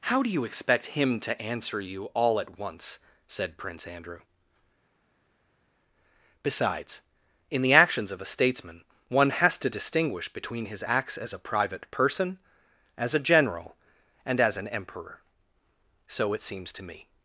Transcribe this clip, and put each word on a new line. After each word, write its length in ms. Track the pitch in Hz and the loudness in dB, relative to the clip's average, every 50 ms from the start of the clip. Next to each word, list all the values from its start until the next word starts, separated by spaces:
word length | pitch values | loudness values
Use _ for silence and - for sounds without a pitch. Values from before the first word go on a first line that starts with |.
"How 220 | - - 240 269 269 | -2 0 0 2 2
do 60 | 233 | 2
you 140 | 190 156 120 | 0 0 -2
expect 540 | 104 - - - - 123 117 - - - | -2 -4 -4 2 2 2 2 2 -6 -2
him 220 | 147 143 131 120 107 | 0 2 2 2 0
to 180 | - - 120 - | -2 -4 -4 -4
answer 380 | 110 107 120 117 - - - 104 | -4 -6 -4 -4 -4 -4 -4 -4
you 260 | 98 92 95 95 101 | -6 -6 -8 -8 -8
all 340 | - _ 113 120 117 110 104 | -6 _ 2 2 4 2 2
at 180 | 92 - - | 0 -4 -8
once?" 420 | - 101 95 82 - - - - - _ - _ _ _ | -8 -8 -8 -8 -8 -10 -10 -10 -12 _ -20 _ _ _
said 300 | - - - 98 87 80 | -10 -6 -6 -6 -6 -6
Prince 280 | - - 95 85 80 - | -10 -10 -10 -8 -8 -10
Andrew. 340 | 85 87 87 82 87 85 82 - _ _ _ _ _ _ _ _ _ _ _ _ _ _ _ _ _ _ _ _ _ _ _ _ _ _ _ _ _ _ _ _ _ _ _ _ _ _ _ _ _ _ _ | -10 -12 -12 -12 -12 -14 -16 -18 _ _ _ _ _ _ _ _ _ _ _ _ _ _ _ _ _ _ _ _ _ _ _ _ _ _ _ _ _ _ _ _ _ _ _ _ _ _ _ _ _ _ _
"Besides, 600 | - 143 - - 131 101 85 78 76 - - - _ _ _ _ _ _ _ _ _ _ | -2 0 2 2 2 0 0 -2 -8 -10 -12 -12 _ _ _ _ _ _ _ _ _ _
in 120 | - 131 | -2 0
the 120 | 131 127 135 | 4 8 8
actions 380 | 151 175 170 - - 107 95 | 8 8 8 2 -4 -4 -4
of 100 | 95 87 | -6 -8
a 100 | 95 - | -6 -8
statesman 520 | - - 131 127 123 - - 87 82 82 - _ _ _ _ | 2 2 2 2 2 -2 -10 -12 -16 -18 -20 _ _ _ _
one 220 | _ 123 135 139 139 | _ 4 6 6 6
has 280 | - - 170 175 - | 6 4 4 4 4
to 120 | - - 123 | 2 -2 -2
distinguish 580 | 113 101 - - - 160 165 143 101 85 - | -2 -2 -6 0 0 0 0 0 -2 -4 -8
between 380 | - _ - - - 120 117 113 | -8 _ -10 -10 -8 -6 -6 -6
his 180 | 98 107 98 | -6 -6 -6
acts 340 | - 101 120 131 131 - - | -2 0 0 0 0 -2 -6
as 160 | - 113 - | -6 -6 -8
a 140 | - 92 _ | -8 -10 _
private 420 | - - 107 104 95 92 92 - _ | -2 0 0 0 0 -2 -10 -12 _
person, 480 | - - 131 135 - - 190 180 190 _ _ _ _ _ _ _ _ _ _ _ _ - | 0 2 2 2 2 0 -2 -2 -4 _ _ _ _ _ _ _ _ _ _ _ _ -4
as 160 | 117 123 - | -2 0 0
a 60 | 147 | 0
general, 560 | 135 - 170 160 143 113 87 85 82 82 - _ _ _ _ _ _ _ _ _ _ | 4 6 6 6 6 6 0 -6 -10 -14 -20 _ _ _ _ _ _ _ _ _ _
and 140 | - 127 123 | -2 4 4
as 180 | 120 110 101 104 | 4 4 4 -2
an 80 | 98 107 | -6 -6
emperor. 540 | 107 104 95 - - 90 82 - - - _ _ _ _ _ _ _ _ _ _ _ _ _ _ _ _ _ - | -6 -8 -8 -8 -12 -12 -12 -12 -16 -20 _ _ _ _ _ _ _ _ _ _ _ _ _ _ _ _ _ -8
So 260 | - - 113 104 104 | -2 -2 0 0 0
it 80 | 107 | -2
seems 300 | - - 101 95 90 - | -4 -6 -6 -6 -8 -10
to 100 | - - | -10 -10
me." 240 | 98 87 82 - - _ _ _ | -12 -12 -14 -16 -18 _ _ _